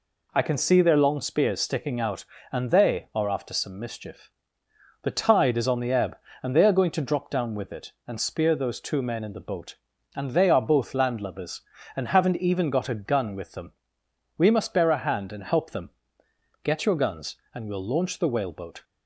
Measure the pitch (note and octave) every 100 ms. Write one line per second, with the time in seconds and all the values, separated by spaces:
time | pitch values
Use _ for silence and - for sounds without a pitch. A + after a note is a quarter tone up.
0 | _ _ _ C#3 - C#3+ - F#3 E3+ D3+
1 | C#3+ D3 - - B2+ F#2+ - C3+ - A#2+
2 | A2+ F#2+ - - - B2+ B2 E3+ F#3+ F#2
3 | - A2 G#2 G2 - - G#2 F#2+ A2+ -
4 | F2+ - - _ _ _ _ _ _ _
5 | - - - G#3 C#3 A#2 A#2 B2 A#2+ B2+
6 | G#2+ - - - B2 C3 G#3 F#3+ F3+ -
7 | C3+ D3 - C3+ A#2+ G#2 G2 D#2+ - _
8 | - A#2 - - D#3+ D3 B2+ A#2 - C#3+
9 | B2 A#2 G#2+ F#2+ F#2 F#2 - - _ _
10 | _ - C#3 C3+ F#3+ C#3+ A2+ D3+ - C3
11 | C3 A#2 G2+ F2+ F2 - _ - - -
12 | A#2 F#3 F#3 F3 F3+ F3+ D#3+ C3 C3 A2+
13 | G2 C#3 A2+ G2 F2+ - E2+ _ _ _
14 | _ _ _ - F3+ A3+ - F#3+ E3 C#3+
15 | A#2 A2+ F#2+ G#2 F#2 - - G2 E2 _
16 | _ _ _ _ _ _ - D3+ - E3
17 | B2 E2 D2+ - _ B2 G#2+ G2+ F#2+ C#3+
18 | F3+ - D#3+ A#2 F#2+ E2 E2+ - _ _